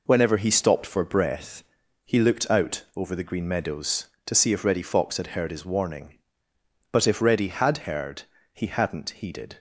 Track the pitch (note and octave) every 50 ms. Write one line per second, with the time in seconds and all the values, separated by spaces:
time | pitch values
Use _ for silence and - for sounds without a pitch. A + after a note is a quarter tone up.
0 | _ - B2+ B2 A#2+ A2 A2 G2 G2+ A2 - - - A2 G2 - - - - G2
1 | E2+ - - G2 F2 C#2+ C2+ - - - - - _ _ _ _ _ _ _ _
2 | _ _ - A#2+ A2+ A#2 A2 - - - A2 G#2 E2+ - - - - _ _ -
3 | F#2 E2+ F#2 F2 F2+ E2 F#2 F2+ F2 F2 F2+ F2 D2 D#2+ D2 D2+ D2 - - -
4 | - _ _ _ _ - A2+ - - A#2 G#2 F#2+ - G2+ F#2 F2+ F2 - - F#2+
5 | E2 - - - F2 - - F#2 E2 D#2+ E2 D2+ D#2 F#2 F#2 G2 F#2+ F2 D#2 C#2+
6 | D2 D2 - _ _ _ _ _ _ _ _ _ _ _ _ _ _ _ - A#2
7 | A2 A#2 G2+ - A2+ A#2 A2+ G2+ G2+ F2+ - - B2+ C#3 D3+ - - F#2+ D#2 D2
8 | C#2 C#2 - - - _ _ _ _ _ _ - A2+ G2 - - A2 - - D#2+
9 | - - - - - F#2 D#2 B1 A1 - - -